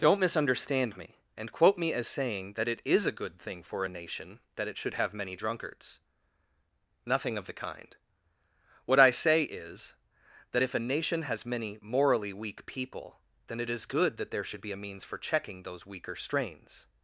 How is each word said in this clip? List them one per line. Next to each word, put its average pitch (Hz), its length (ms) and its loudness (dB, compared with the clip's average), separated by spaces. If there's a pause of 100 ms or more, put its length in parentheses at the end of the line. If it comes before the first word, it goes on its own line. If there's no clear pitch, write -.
Don't 170 160 8
misunderstand 135 800 2
me, - 200 -14 (200)
and 113 140 -8
quote 190 260 6
me 165 160 -2
as 117 140 -2
saying 101 460 -4
that 113 160 0
it 117 160 -2
is 190 200 4
a 123 140 -2
good 92 180 -4
thing 101 280 -10
for 98 200 -2
a 95 60 -2
nation 90 520 -10 (140)
that 107 120 -4
it 104 100 -8
should 113 160 -4
have 104 220 0
many 98 200 -6
drunkards. - 640 -8 (1040)
Nothing 127 280 0
of 101 120 -6
the - 80 -10
kind. - 420 -10 (880)
What 131 140 6
I 131 100 12
say 156 360 4
is, 85 500 -10 (560)
that 127 120 2
if 131 140 0
a 120 160 0
nation 160 320 0
has 123 240 -4
many 113 340 -4
morally 113 520 4
weak 104 340 -8
people, 123 520 -8 (280)
then 117 140 -4
it 117 100 -2
is 117 140 -4
good 143 320 2
that - 160 -6
there 104 100 -2
should 101 180 -8
be 101 120 -6
a 101 140 -6
means 98 180 -10
for 101 120 -8
checking 95 460 -4
those 90 240 -8
weaker 92 300 -10
strains. - 680 -6 (160)